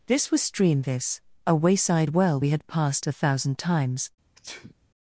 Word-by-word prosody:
This 260 +7 +1
was 310 -3 +3
stream 170 - +2
this, 130 -1 -3 0.2
a 170 -2 +4
wayside 170 -2 +3
well 170 -3 +2
we 140 +1 0
had 155 +1 -2
passed 150 -2 -1
a 150 - -1
thousand 135 -2 -1
times! 140 -7 -2
155 Hz, 155 wpm, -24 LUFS, 140-175 Hz, 0.2 s, a